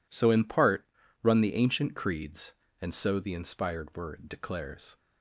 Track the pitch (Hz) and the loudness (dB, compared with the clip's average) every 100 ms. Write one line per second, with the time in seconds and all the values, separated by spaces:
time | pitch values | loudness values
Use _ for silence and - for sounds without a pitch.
0 | _ - 117 113 107 - 131 95 _ _ | _ 2 6 6 2 4 4 2 _ _
1 | _ _ 113 113 104 - 127 - 143 - | _ _ 4 4 4 2 0 0 -4 -2
2 | 101 80 76 82 - _ _ _ 87 - | -4 -4 -6 -10 -12 _ _ _ -6 -2
3 | 104 98 98 87 87 - 90 82 76 - | 0 -2 -4 -6 -8 -4 -4 -4 -10 -8
4 | 85 76 73 - - 90 71 71 - - | -10 -10 -14 -12 -8 -6 -8 -12 -16 -18
5 | _ _ | _ _